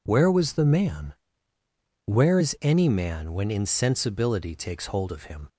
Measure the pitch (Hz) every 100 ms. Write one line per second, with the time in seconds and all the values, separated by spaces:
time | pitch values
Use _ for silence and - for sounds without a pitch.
0 | - 113 180 180 160 - 147 160 202 76
1 | 71 - _ _ _ _ _ _ _ _
2 | - 110 151 185 156 - 143 165 170 98
3 | 87 80 80 87 101 104 101 - 123 131
4 | 120 101 120 107 85 80 - 87 - 101
5 | 92 82 - 78 73